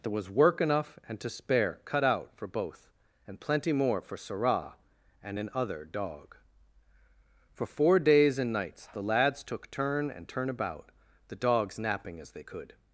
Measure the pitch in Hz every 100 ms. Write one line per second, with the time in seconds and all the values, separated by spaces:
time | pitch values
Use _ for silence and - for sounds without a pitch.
0 | 117 107 92 101 160 170 160 151 147 -
1 | - 110 117 - - 127 101 - - 147
2 | 135 104 69 - 98 113 90 - _ _
3 | _ _ - 95 - 151 165 139 135 98
4 | - 98 - 98 123 104 71 - _ _
5 | _ _ 101 98 107 131 117 80 78 101
6 | 95 76 73 - _ _ _ _ _ _
7 | _ _ _ _ _ - 117 - 151 185
8 | 151 147 147 131 123 110 92 - - 107
9 | 101 113 139 131 - 117 - - 139 147
10 | 147 95 85 - 131 117 98 78 - _
11 | _ _ _ 98 123 117 101 - 110 101
12 | 95 85 78 80 73 92 69 - _